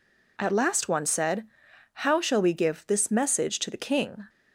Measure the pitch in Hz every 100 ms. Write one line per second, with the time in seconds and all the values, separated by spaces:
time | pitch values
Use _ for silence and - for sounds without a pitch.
0 | _ _ _ - 202 196 285 - - 160
1 | 147 - 160 190 220 _ - - _ -
2 | 269 320 330 233 180 165 165 156 - 202
3 | - 214 185 - 156 - - - - 277
4 | - 180 202 _ _